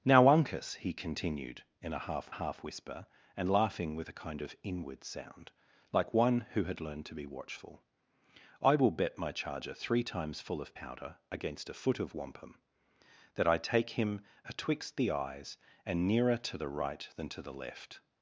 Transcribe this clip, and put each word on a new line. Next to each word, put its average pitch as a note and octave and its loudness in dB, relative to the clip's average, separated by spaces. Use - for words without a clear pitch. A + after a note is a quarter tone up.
Now, C3 12
Uncas," - 4
he F2+ -4
continued, D2+ -4
in E2 -6
a D2+ -4
half - -6
half - -6
whisper, D2+ -10
and F#2 -2
laughing F#2+ 2
with D#2+ -6
a - -14
kind D2+ -6
of - -8
inward E2+ -6
sound, - -12
like - 0
one A#2+ 4
who G2+ 2
had E2 -4
learned D2+ -6
to D#2+ -12
be D2 -8
watchful, C#2 -12
"I C#3+ 8
will C3 6
bet - -2
my D#2+ -4
charger C#2 -6
three A#2+ 0
times D#2 -4
full D#2 -6
of - -12
powder, C2+ -12
against D#2 -6
a - -12
foot - 0
of E2+ -4
wampum, - -12
that E2+ 4
I E2 6
take A2+ 0
him G#2 0
atwixt - -4
the A#2 2
eyes, C#2 -4
and F2+ 0
nearer A#2 4
to - -8
the D2+ -4
right C#2+ -4
than D#2 -6
to - -10
the C#2 -10
left." - -12